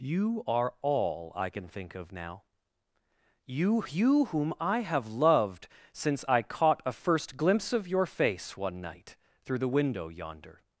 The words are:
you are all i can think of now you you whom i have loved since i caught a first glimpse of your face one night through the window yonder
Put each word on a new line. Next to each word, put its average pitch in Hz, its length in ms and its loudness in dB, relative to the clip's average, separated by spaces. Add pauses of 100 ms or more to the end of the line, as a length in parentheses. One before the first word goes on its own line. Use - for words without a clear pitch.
you 202 440 0
are 120 340 0
all 87 540 0
i 95 160 -2
can 95 160 -8
think 90 260 -10
of 90 180 -10
now 87 300 -10 (1040)
you 185 420 0
you 254 380 4
whom 156 340 0
i 196 200 0
have 160 280 -2
loved 113 600 4 (260)
since 143 340 -2
i 123 140 6
caught - 460 2
a 127 40 0
first - 460 -2
glimpse 185 340 2
of 214 160 -2
your 185 200 2
face - 500 -2
one 92 240 -4
night 82 340 -12 (280)
through 127 160 -2
the 127 80 0
window 123 400 0
yonder 82 560 -12 (160)